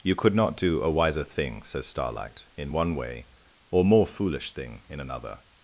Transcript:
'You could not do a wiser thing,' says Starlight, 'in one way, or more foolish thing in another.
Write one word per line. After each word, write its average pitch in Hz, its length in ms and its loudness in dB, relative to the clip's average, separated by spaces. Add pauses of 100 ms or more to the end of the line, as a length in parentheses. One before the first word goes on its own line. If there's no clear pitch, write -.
'You 92 120 4
could 107 200 4
not 110 220 2
do 85 240 2
a 78 80 2
wiser 78 340 2
thing,' 65 400 -6
says 65 220 -6
Starlight, 57 720 -6
'in 71 180 -8
one 82 240 0
way, 60 320 -8 (440)
or 90 120 4
more 104 220 8
foolish 80 480 -4
thing 58 360 -12
in 71 100 -12
another. 62 400 -10 (240)